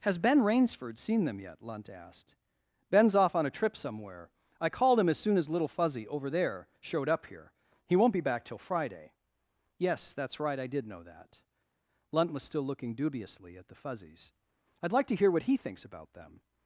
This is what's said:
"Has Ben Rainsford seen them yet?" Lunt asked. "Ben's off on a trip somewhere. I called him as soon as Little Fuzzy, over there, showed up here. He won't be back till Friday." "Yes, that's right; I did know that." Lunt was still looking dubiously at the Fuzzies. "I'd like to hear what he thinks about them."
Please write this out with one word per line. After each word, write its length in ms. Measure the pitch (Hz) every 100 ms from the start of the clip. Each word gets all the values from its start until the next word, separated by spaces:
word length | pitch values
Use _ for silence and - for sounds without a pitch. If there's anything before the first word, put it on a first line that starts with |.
"Has 160 | 208 175
Ben 240 | 220 285
Rainsford 560 | 208 240 240 - 120 113
seen 280 | - 226
them 140 | 156 98
yet?" 220 | 92 80
Lunt 260 | 117 107 104
asked. 480 | 92 85 - - _ _ _ _ _ _
"Ben's 260 | 196 226
off 200 | 196 180
on 100 | 170
a 60 | 143
trip 260 | - 220 -
somewhere. 540 | 135 107 104 87 85 _ _ _
I 80 | 165
called 320 | - 262 240
him 100 | 180
as 100 | 151
soon 180 | 214 196
as 120 | 151
Little 180 | 170 156
Fuzzy, 400 | - 170 131 107
over 200 | 147 135
there, 400 | 165 156 95 - _
showed 280 | - 160 139
up 200 | 160 -
here. 260 | 87 80 _ _ _
He 100 | _
won't 180 | 180 233
be 80 | 185
back 220 | 135 120
till 140 | - 110
Friday." 560 | - 175 139 87 78 _ _ _ _ _ _ _
"Yes, 380 | 180 160 -
that's 240 | - 131 -
right; 200 | 151 135
I 60 |
did 220 | 127 139 110
know 160 | 90
that." 380 | 85 82 82 - _ _ _ _ _ _ _
Lunt 220 | 156 170
was 100 | 147
still 200 | - 156
looking 300 | 135 135 120
dubiously 640 | 113 151 135 98 - 90 90
at 120 | -
the 60 |
Fuzzies. 580 | - 143 117 82 78 - _ _ _ _ _
"I'd 80 | 170
like 160 | 233 -
to 80 |
hear 160 | 190 196
what 120 | 165
he 120 | -
thinks 300 | 269 120 95
about 260 | 107 90 78
them." 300 | 87 80 80 _ _